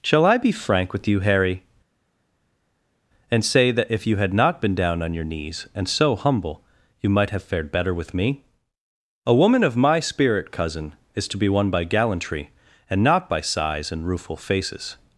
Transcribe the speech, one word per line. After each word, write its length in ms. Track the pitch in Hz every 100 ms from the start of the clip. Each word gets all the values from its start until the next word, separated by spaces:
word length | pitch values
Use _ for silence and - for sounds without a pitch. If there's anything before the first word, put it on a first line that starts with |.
Shall 220 | - 156
I 120 | 175 240
be 140 | 247
frank 420 | - - 95 92
with 140 | 101 -
you, 120 | 101
Harry, 440 | 101 98 92 92 _ _ _ _ _ _ _ _ _ _ _ _ _ _ _ _ _
and 140 | 117
say 260 | 107 135 123
that 200 | 120 -
if 160 | 110 110
you 100 | 101
had 160 | 98
not 280 | 101 143 175
been 140 | 107
down 280 | 92 87 85
on 100 | 85
your 120 | 82
knees, 420 | 80 80 76 80 -
and 120 | 98 95
so 280 | - 151
humble, 480 | 107 139 123 82 76 _ _ _ _
you 80 | 104
might 200 | 98 101
have 140 | 101
fared 280 | - 90 76
better 220 | 90 90
with 220 | 87 80
me? 280 | 90 110 139 _ _ _ _ _ _ _ _ -
A 80 |
woman 280 | 120 196 254
of 140 | 175 120
my 220 | 139 160
spirit, 520 | - - 135 101 -
cousin, 440 | - 82 78 76 - _
is 120 | - -
to 80 | 98
be 100 | 101
won 220 | 98 101
by 140 | 87
gallantry, 680 | 85 104 117 87 - 76 71 _ _ _ _
and 140 | 95
not 260 | 120 180 180
by 120 | 78
sighs 500 | - - 78 76 76
and 160 | 82 85
rueful 300 | 90 - 80
faces. 600 | - 98 - - - - _